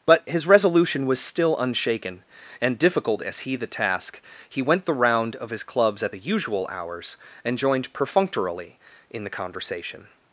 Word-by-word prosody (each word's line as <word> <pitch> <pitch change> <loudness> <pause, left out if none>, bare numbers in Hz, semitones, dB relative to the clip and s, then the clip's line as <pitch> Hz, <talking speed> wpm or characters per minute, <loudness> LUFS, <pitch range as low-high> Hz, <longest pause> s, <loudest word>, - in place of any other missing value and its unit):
But 165 0 +7
his 170 -1 -2
resolution 175 -8 +6
was 130 -1 +1
still 165 -2 +1
unshaken, 115 -7 -2 0.4
and 120 +1 0
difficult 175 - +2
as - - -5
he 130 0 -4
the 125 - -6
task, - - -2 0.3
he - - -3
went 165 +7 +2
the 165 - 0
round 115 -3 +2
of 115 - -11
his 115 - -4
clubs 110 -4 0
at - - -2
the 100 - -12
usual 115 - -2
hours 85 -1 -8 0.3
and 120 +1 -2
joined 135 -1 0
perfunctorily 140 - -1 0.3
in - - -9
the - - -8
conversation. - - -7
130 Hz, 170 wpm, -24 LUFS, 115-165 Hz, 0.4 s, But